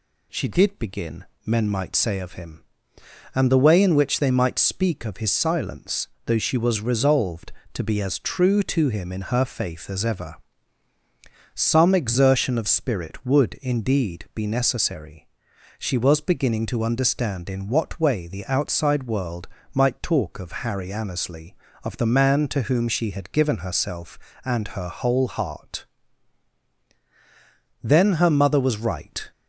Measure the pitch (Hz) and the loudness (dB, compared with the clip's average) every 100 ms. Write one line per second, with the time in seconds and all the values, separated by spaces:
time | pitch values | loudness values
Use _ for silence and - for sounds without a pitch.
0 | _ _ _ - 120 165 202 - 101 101 | _ _ _ -6 0 4 2 2 -6 -4
1 | 82 82 - _ - 117 107 98 92 - | -8 -8 -16 _ 0 2 2 0 -2 -2
2 | 120 98 90 - 82 80 _ _ _ - | -2 -2 -6 -10 -12 -14 _ _ _ -20
3 | - - - 131 131 131 143 175 202 147 | -20 -20 -6 2 4 6 8 6 6 4
4 | 143 - 135 127 127 - - - 185 160 | 2 0 2 2 2 0 -4 0 -2 -2
5 | 113 95 110 - 160 170 92 - - - | -6 -4 -4 -2 0 0 -2 -8 -8 -8
6 | - _ - 113 - 127 117 107 110 117 | -8 _ -2 0 0 0 0 0 0 0
7 | 143 151 95 82 - - - - 110 104 | 2 2 0 -4 -10 -12 -10 -6 -2 0
8 | 98 - - - 185 202 196 165 147 107 | -2 -4 -6 2 2 2 0 0 0 0
9 | 87 92 95 123 131 - 95 82 - 98 | -4 -6 -2 0 0 -4 -6 -6 -8 -4
10 | 113 98 82 80 _ _ _ _ _ _ | -2 -4 -8 -14 _ _ _ _ _ _
11 | _ _ - _ _ - - 160 175 190 | _ _ -20 _ _ -6 2 4 4 4
12 | 123 123 135 131 - 120 101 - - 101 | 0 4 4 4 0 -2 -2 -2 -2 -4
13 | 80 - 123 143 113 - 131 120 104 139 | -6 -8 2 4 4 -2 -4 -2 0 0
14 | 107 85 - - 107 110 - 113 - 82 | 0 -6 -10 -6 -2 -2 -2 -2 -4 -6
15 | 76 78 _ _ _ _ - _ - 123 | -12 -18 _ _ _ _ -20 _ -2 2
16 | 127 147 - 170 127 113 113 120 113 117 | 4 2 2 0 2 0 0 0 0 0
17 | 127 - 117 95 87 95 98 139 - - | -2 -2 -4 -4 -6 -6 0 0 -2 0
18 | 160 104 85 95 - 135 147 - 151 147 | 0 0 -4 -8 -2 -2 -2 0 0 0
19 | 127 107 87 85 - - - 131 135 - | 0 -2 -2 -6 -10 -16 -6 2 2 0
20 | - 160 95 - 90 - 117 98 92 104 | 0 0 0 -6 -10 -6 -4 -4 -4 -6
21 | 104 87 - 82 80 - _ - - - | -4 -6 -8 -10 -14 -20 _ -10 -10 -2
22 | 113 127 135 143 147 143 117 123 117 - | 2 4 4 2 0 -2 0 0 0 -2
23 | 110 95 - 147 151 104 92 - - 87 | -4 -6 -2 0 2 0 -4 -4 -4 -8
24 | 87 - - - 131 120 101 - 90 - | -10 -16 -20 -12 -4 -2 -2 -6 -6 -2
25 | 123 127 127 - 87 73 - - - _ | 0 2 0 -2 -4 -6 -12 -14 -14 _
26 | _ _ _ _ _ _ _ _ _ _ | _ _ _ _ _ _ _ _ _ _
27 | _ _ _ _ _ _ _ _ 110 151 | _ _ _ _ _ _ _ _ 4 4
28 | 208 160 175 147 143 139 131 107 113 78 | 6 4 4 4 4 4 2 0 -2 -4
29 | - - - _ | -8 -12 -12 _